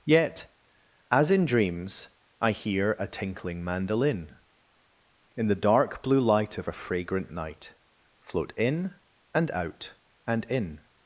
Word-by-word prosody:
Yet, 160 +1 +5 0.6
as 150 +6 +6
in 190 -2 +6
dreams, 95 - +2 0.3
I 115 - +4
hear 105 0 0
A 100 - -4
tinkling 90 -3 -4
mandolin 95 - -1 1.0
In 115 - -1
the 100 - +3
dark 105 +2 +3
blue 135 0 +4
light 105 -4 +3
of - - -7
a - - -3
fragrant 90 -1 -4
night 80 -2 -7 0.4
Float - - -5
in 165 - 0 0.4
and 160 0 +2
out 85 -3 -5 0.3
and 115 -1 -1
in. 95 - -3
105 Hz, 130 wpm, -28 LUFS, 90-130 Hz, 1.0 s, as